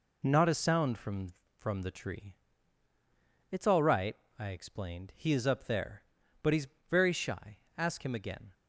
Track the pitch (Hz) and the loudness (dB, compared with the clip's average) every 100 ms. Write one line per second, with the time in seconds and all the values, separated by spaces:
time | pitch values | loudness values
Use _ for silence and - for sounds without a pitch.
0 | _ _ 135 147 170 151 - 165 143 113 | _ _ 2 4 4 2 2 2 0 -2
1 | - 101 92 - _ _ 110 98 92 - | -4 -6 -6 -10 _ _ -4 -2 -4 -6
2 | 98 87 101 - _ _ _ _ _ _ | -10 -10 -14 -20 _ _ _ _ _ _
3 | _ _ _ _ _ 185 220 180 151 107 | _ _ _ _ _ -2 4 6 6 4
4 | 98 - _ - 101 92 - - 92 85 | 2 -6 _ -8 -8 -8 -10 -8 -6 -6
5 | 95 - 156 139 120 127 - 107 - 104 | -12 -6 0 2 2 -2 -2 -2 -2 -12
6 | _ _ _ _ 156 156 135 _ _ 175 | _ _ _ _ 0 0 -2 _ _ 2
7 | 185 165 - 104 - 104 _ - 165 - | 2 0 -4 -6 -10 -20 _ -6 -6 -4
8 | 135 117 95 - 104 _ | -6 -6 -6 -10 -14 _